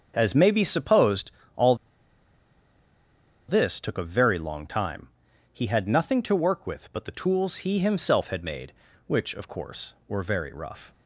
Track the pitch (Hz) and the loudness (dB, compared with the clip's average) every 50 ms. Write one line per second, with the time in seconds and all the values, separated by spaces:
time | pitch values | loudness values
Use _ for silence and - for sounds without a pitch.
0 | _ _ - 117 117 104 - 139 175 208 208 220 202 - - 165 135 - 214 208 | _ _ 0 0 0 4 6 6 6 6 4 2 0 2 0 -2 2 4 6 6
1 | 139 104 101 98 - - _ _ _ _ _ - 120 127 123 113 _ _ _ _ | 6 4 2 -2 -4 -8 _ _ _ _ _ 2 4 4 4 2 _ _ _ _
2 | _ _ _ _ _ _ _ _ _ _ _ _ _ _ _ _ _ _ _ _ | _ _ _ _ _ _ _ _ _ _ _ _ _ _ _ _ _ _ _ _
3 | _ _ _ _ _ _ _ _ _ - 165 220 143 90 - - - - - - | _ _ _ _ _ _ _ _ _ 0 2 2 2 2 -2 -4 -6 -6 -6 -6
4 | 87 82 87 120 127 117 98 85 80 78 76 73 76 - - 107 101 85 71 - | -8 -2 2 2 4 4 2 0 -4 -6 -8 -8 -10 -6 -4 -4 -4 -4 -6 -10
5 | - - _ _ _ _ _ _ _ _ _ - 123 98 113 110 92 98 113 156 | -16 -20 _ _ _ _ _ _ _ _ _ -6 -4 0 0 0 0 2 0 0
6 | 170 - 269 254 - - 202 180 156 180 190 - - - 80 - - - - - | 2 0 -2 -2 0 0 0 0 2 0 -2 -2 -6 -10 -10 -10 -12 -10 -10 -8
7 | - - - - - 180 185 185 190 185 - - - 185 202 202 180 208 214 175 | -8 -8 -12 -4 0 0 0 0 0 -2 -4 -4 -4 -2 -2 0 0 0 0 0
8 | - - 139 101 - - 98 87 85 82 73 65 65 69 _ _ _ _ _ _ | 2 2 2 2 2 -2 -8 -6 -6 -8 -8 -8 -12 -14 _ _ _ _ _ _
9 | _ - - 113 - - - - - - - 92 73 - - - - - _ _ | _ -2 -2 -2 -2 -4 -10 -10 -12 -10 -10 -10 -10 -10 -10 -12 -12 -14 _ _
10 | _ - 104 101 90 92 104 92 78 69 - 76 78 - - - - - _ _ | _ -6 -6 -6 -2 -2 -2 -2 -4 -6 -10 -10 -12 -12 -12 -16 -20 -20 _ _
11 | _ | _